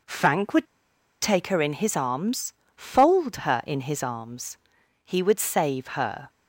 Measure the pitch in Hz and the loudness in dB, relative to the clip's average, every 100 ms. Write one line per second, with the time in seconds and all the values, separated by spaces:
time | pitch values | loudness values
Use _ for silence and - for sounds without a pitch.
0 | - - 165 160 202 320 - _ _ _ | -12 0 2 2 0 0 -2 _ _ _
1 | _ _ - 190 - 185 147 143 214 160 | _ _ 0 0 0 0 0 0 -2 -2
2 | 127 131 202 254 - _ _ _ - - | -2 -2 -4 -4 -8 _ _ _ 0 6
3 | 285 370 294 - 156 120 - 143 127 147 | 8 6 0 -4 -2 -2 -2 -6 -4 -4
4 | 127 117 113 120 - - _ _ _ _ | -4 -6 -10 -12 -14 -16 _ _ _ _
5 | _ 185 185 220 - 196 151 131 - - | _ 0 2 2 2 0 0 -2 -6 -4
6 | 117 - - _ | -4 -4 -16 _